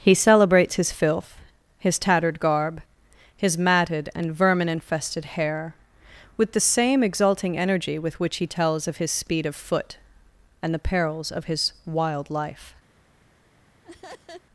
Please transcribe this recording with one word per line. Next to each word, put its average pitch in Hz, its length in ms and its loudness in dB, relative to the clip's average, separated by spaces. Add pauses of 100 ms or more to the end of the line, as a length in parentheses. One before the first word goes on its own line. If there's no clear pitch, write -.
He 190 140 8
celebrates 190 600 6
his 175 140 -2
filth, 165 440 -2 (420)
his 180 220 -2
tattered 165 400 0
garb, 156 420 -2 (560)
his 180 180 0
matted 170 600 0
and 165 180 -4
vermin 180 340 2
infested 160 580 -4
hair, 156 500 -4 (640)
with 220 160 0
the 220 60 0
same 247 440 2
exulting 196 520 0
energy 170 440 -2
with 156 200 -6
which 170 180 -2
he 170 100 -2
tells 160 400 -2
of 160 100 -6
his 160 160 -4
speed 160 320 -4
of 147 100 -4
foot - 440 -6 (640)
and 165 100 -2
the 160 60 -2
perils 160 520 -2
of - 140 -8
his - 300 -4 (100)
wild 160 460 -4
life. 151 440 -8 (1800)